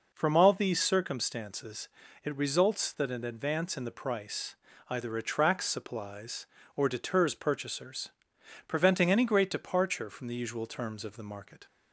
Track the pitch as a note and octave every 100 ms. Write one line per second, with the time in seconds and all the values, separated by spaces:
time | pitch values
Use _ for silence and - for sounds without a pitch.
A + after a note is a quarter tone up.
0 | _ - D#3 D#3 F#3+ F#3+ G3 F#3 - F#3+
1 | F#3 C3 - A#2+ G#2 - A2+ G#2 - _
2 | - - D3+ C#3 C#3+ D3+ G3 G3+ - -
3 | C3+ B2 A#2+ A#2 C#3 D#3 F3 - A#2+ -
4 | C#3 A2+ G#2 - - - _ - - B2+
5 | A#2 A2+ - - D#3 F#3 - C3 - A#2
6 | G2+ G2+ A#2 - - _ - - C#3 A#2+
7 | - F#3+ E3 - D3+ C#3 A#2+ - B2+ -
8 | - _ _ _ - - - D#3 F3+ F#3
9 | F3 G#3 B3 G#3 F#3+ - - F3+ F#3 -
10 | G#2+ - A#2+ A#2+ A#2 A#2 A2+ - A2+ G#2+
11 | G#2+ G#2+ G#2 G2+ - - - _ _